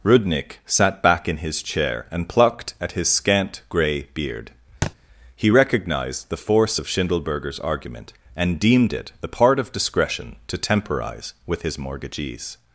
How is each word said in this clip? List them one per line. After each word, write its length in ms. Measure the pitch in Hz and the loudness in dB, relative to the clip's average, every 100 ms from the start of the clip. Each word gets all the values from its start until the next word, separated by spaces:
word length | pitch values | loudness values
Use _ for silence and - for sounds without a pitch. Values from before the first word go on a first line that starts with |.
Rudnik 560 | 95 123 98 76 - - | 6 4 4 -2 -4 -18
sat 380 | - - 98 - | -4 2 2 4
back 260 | 87 82 - | 2 4 0
in 80 | 76 | -4
his 240 | 80 78 | -4 -6
chair 460 | - 87 71 58 - | -6 -2 -2 -4 -6
and 180 | 85 85 | -6 0
plucked 440 | 117 117 - - - | 4 4 2 -14 -8
at 120 | 87 | -6
his 140 | - 85 | -2 -2
scant 540 | - - 101 95 - _ | 0 2 0 0 -10 _
gray 380 | 85 78 73 69 | 0 0 -2 -6
beard. 380 | 76 71 58 57 _ _ - - - _ _ - - | -6 -6 -6 -12 _ _ -6 -6 -6 _ _ -20 0
He 140 | 107 | 4
recognized 800 | 123 131 117 90 69 65 65 - | 6 6 0 0 -4 -4 -8 -8
the 80 | 85 | -8
force 400 | - 110 110 | 2 4 4
of 120 | - 73 | -2 -4
Schindelberger's 720 | - 90 87 76 73 69 - | -2 0 0 -2 -4 -6 -6
argument 500 | 78 76 - 57 55 _ _ | -4 -4 -6 -14 -16 _ _
and 240 | - 87 82 | -2 -2 2
deemed 340 | 107 127 117 | 4 6 4
it 200 | 65 - - | 0 -8 -10
the 80 | - | -12
part 300 | - 123 135 | 2 4 4
of 120 | 120 | -2
discretion 640 | - - 90 76 - 58 - - | -6 -2 0 0 -2 -10 -16 -10
to 100 | 90 | -8
temporize 760 | - 107 - 69 57 55 - _ | 0 -2 0 -4 -4 -10 -14 _
with 180 | - 85 | -6 -4
his 160 | 80 71 | -4 -6
mortgagees. 800 | 67 69 65 - 69 60 - - _ | -8 -8 -10 -8 -8 -8 -14 -16 _